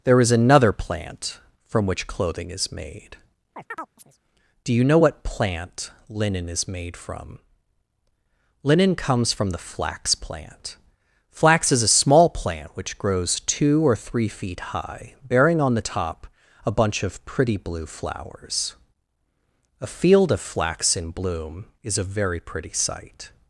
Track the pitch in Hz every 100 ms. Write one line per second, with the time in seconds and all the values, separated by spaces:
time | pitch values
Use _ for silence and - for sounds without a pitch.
0 | - 127 117 117 120 143 113 - - 85
1 | 80 - - - _ _ _ 117 98 90
2 | - - 90 80 87 92 - 85 78 -
3 | - - _ _ _ 302 - 427 294 _
4 | - _ _ _ _ _ - 120 131 160
5 | 156 - - - 107 85 90 - - _
6 | - 107 104 92 85 85 - 92 87 -
7 | - 85 76 - _ _ _ _ _ _
8 | _ _ _ _ _ _ 135 160 190 170
9 | - 123 117 - 101 85 - - 80 -
10 | - - - 80 - - - - _ _
11 | _ _ _ - 156 165 - 131 110 -
12 | - 147 170 - - 80 73 - - -
13 | 101 92 87 - - - 147 151 156 104
14 | - 120 107 - 98 87 - 85 - -
15 | 110 _ 127 123 151 170 135 113 - -
16 | 82 - - _ _ _ - 101 110 -
17 | 95 - - - 127 101 - 85 78 -
18 | 80 - - - - - - - _ _
19 | _ _ _ _ _ _ _ _ 117 -
20 | 170 196 185 107 - - 82 82 - 98
21 | 82 85 92 82 78 82 110 _ 113 101
22 | 95 101 98 85 - 82 90 - - -
23 | - _ - _